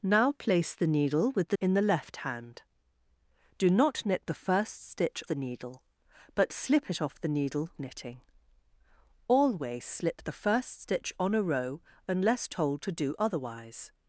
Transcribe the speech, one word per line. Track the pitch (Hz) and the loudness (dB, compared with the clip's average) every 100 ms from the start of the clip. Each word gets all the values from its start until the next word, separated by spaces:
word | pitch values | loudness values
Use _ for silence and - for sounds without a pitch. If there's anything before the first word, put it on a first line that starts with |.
Now | 190 208 254 | 4 4 4
place | 285 - 180 165 | 2 2 2 2
the | - 160 | 0 2
needle | 151 143 151 233 | 4 4 2 2
with | 262 170 | 0 -2
the | 202 | 0
in | 185 | 2
the | 190 | 2
left | 208 165 - - | 4 0 -2 -10
hand. | 139 120 120 117 _ _ _ _ _ _ _ _ _ _ | -8 -8 -10 -20 _ _ _ _ _ _ _ _ _ _
Do | 185 | 4
not | 190 285 - | 6 4 0
knit | 208 190 - | -2 -2 -2
the | |
first | - - 185 214 - - | -6 0 0 0 -10 -18
stitch | - 170 - | -4 -4 -4
the | - 143 | -6 -4
needle, | 131 123 123 127 _ _ _ - - | -4 -8 -12 -14 _ _ _ -20 -8
but | - - | -2 -2
slip | - - 285 - | -2 2 2 2
it | 170 | -4
off | 147 - | -4 -4
the | 156 | -2
needle | 147 139 147 160 - | 0 0 -2 -6 -8
knitting. | 135 - 127 123 _ _ _ _ _ _ _ - _ _ - | -12 -10 -14 -16 _ _ _ _ _ _ _ -20 _ _ 2
Always | 254 285 185 127 120 - | 4 4 2 -4 -6 -10
slip | - 170 - | -4 -4 -4
the | - | -12
first | - 208 226 - - | -4 0 0 -2 -18
stitch | - 185 - - | -4 -4 -4 -4
on | 190 | 0
a | 220 | 0
row | 190 135 127 147 _ - - | 0 0 -2 -6 _ -16 -4
unless | 185 196 247 - | 0 2 0 -4
told | - 151 143 | -2 -2 -2
to | - | -6
do | 165 139 - | -2 -4 0
otherwise. | 165 160 127 117 113 - - _ | -2 -2 -6 -10 -14 -18 -20 _